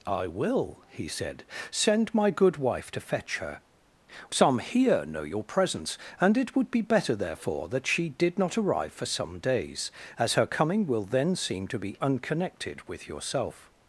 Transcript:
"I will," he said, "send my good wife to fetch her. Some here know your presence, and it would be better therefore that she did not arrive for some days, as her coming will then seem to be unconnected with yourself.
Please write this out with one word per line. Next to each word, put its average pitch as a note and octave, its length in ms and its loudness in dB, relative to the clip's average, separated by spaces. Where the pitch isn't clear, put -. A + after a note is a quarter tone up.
"I F#2 220 0
will," A2+ 600 -2
he - 180 -8
said, D2 380 -6
"send A3 440 2
my G#3 180 4
good F3+ 260 6
wife A#2 340 -2
to - 80 -6
fetch - 380 -4
her. D2+ 240 -8
Some C#3 300 6
here G3+ 460 2
know D#2 180 -6
your F#2 200 -4
presence, - 540 -2
and G#3 180 4
it C4 180 -2
would C4+ 140 2
be A#3 120 0
better F#3+ 360 2
therefore D#2+ 520 -4
that B2+ 180 -4
she E3+ 240 0
did F3 300 0
not F3+ 180 0
arrive C3 340 0
for - 140 -6
some E2+ 340 -4
days, E2+ 520 -2
as A#2 160 2
her A#2 120 6
coming F3+ 400 2
will A2+ 180 0
then C3 320 2
seem F#2+ 320 -4
to - 100 -6
be G2 220 -6
unconnected C#3 880 -2
with E2+ 200 -10
yourself. D#2+ 600 -6